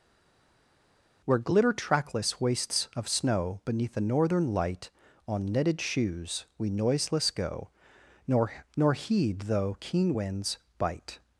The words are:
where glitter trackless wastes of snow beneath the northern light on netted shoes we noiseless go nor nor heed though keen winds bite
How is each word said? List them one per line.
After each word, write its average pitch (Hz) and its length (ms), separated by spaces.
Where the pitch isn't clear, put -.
where 131 120
glitter 196 340
trackless - 720
wastes - 540
of - 120
snow 98 560
beneath 117 300
the 110 80
northern 151 520
light 92 360
on 104 200
netted 147 340
shoes 85 680
we 110 120
noiseless 127 600
go - 380
nor 117 240
nor 151 160
heed 127 500
though 101 380
keen 180 360
winds 98 440
bite - 400